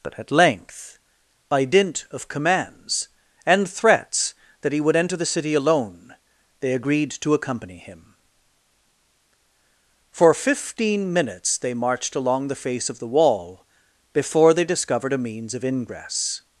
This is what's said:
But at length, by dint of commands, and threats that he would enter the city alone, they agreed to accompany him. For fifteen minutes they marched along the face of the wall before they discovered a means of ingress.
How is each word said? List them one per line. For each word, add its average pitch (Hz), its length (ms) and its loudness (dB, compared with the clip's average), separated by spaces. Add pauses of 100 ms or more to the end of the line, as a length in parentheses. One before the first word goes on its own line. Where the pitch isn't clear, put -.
But - 140 -10
at - 140 -10
length, 139 640 2 (520)
by 139 160 2
dint 175 460 2
of - 160 -12
commands, - 800 -2 (360)
and 185 240 2
threats - 640 2 (280)
that 143 120 -2
he 151 80 -2
would 156 140 2
enter 175 220 0
the 160 80 -4
city 151 280 -4
alone, 135 640 0 (440)
they 131 140 -2
agreed 139 380 0 (100)
to 151 120 0
accompany 110 440 -4
him. 82 380 -20 (2000)
For 165 220 6
fifteen 208 800 -2
minutes 117 440 -2
they 123 160 -4
marched 120 420 -2
along 131 320 -2
the 135 80 -4
face 127 340 -6
of 131 100 -10
the 120 80 -8
wall 113 580 0 (480)
before 160 400 6
they 170 120 2
discovered 135 480 -2
a 135 40 -2
means 113 360 -8
of 123 100 -6
ingress. 120 760 -6 (200)